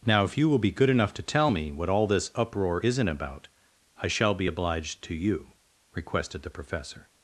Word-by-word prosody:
"Now 105 -4 +6
if 95 - -4
you 155 +2 +5
will 140 -3 +4
be 105 -3 +2
good 135 +6 +4
enough 115 -6 +4
to - - -7
tell 150 0 +3
me 75 -1 -1
what 85 +5 -5
all 105 +2 +3
this 100 -3 +1
uproar 100 -7 -1
isn't 120 -2 +2
about, 75 -3 -7 0.5
I - - -3
shall 105 -3 +3
be 95 0 -2
obliged 85 -3 -3
to 85 - -7
you," 100 +5 -3 0.4
requested - - -5
the - - -10
Professor. - - -10
100 Hz, 205 wpm, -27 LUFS, 85-115 Hz, 0.5 s, Now